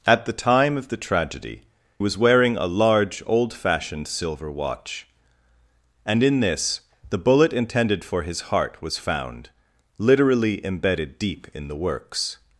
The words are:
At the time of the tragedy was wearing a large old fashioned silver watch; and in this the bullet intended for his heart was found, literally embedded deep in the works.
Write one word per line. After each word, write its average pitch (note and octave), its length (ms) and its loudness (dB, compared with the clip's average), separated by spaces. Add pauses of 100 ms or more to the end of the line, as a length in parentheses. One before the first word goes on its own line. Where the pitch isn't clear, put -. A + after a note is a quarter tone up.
At A#2 180 4
the A#2 80 -4
time C#3 440 2
of C3 120 -8
the A2+ 80 -4
tragedy C#2 680 -4 (340)
was G2 200 -2
wearing A#2+ 380 4
a F2 100 -2
large G#2 580 2
old A#2 280 0
fashioned D#2 540 -4
silver D2+ 440 -6
watch; C#2+ 580 -8 (960)
and A2 180 2
in C#3 180 4
this - 400 -2 (280)
the G2 100 -2
bullet C3+ 340 4
intended A2+ 520 0
for F2+ 180 -4
his E2+ 180 -6
heart E2 400 -2
was - 180 -8
found, B1+ 500 -6 (480)
literally A#2+ 680 2
embedded F2 540 -2
deep G2+ 360 -4
in D2 120 -10
the D2 80 -8
works. - 600 -6 (240)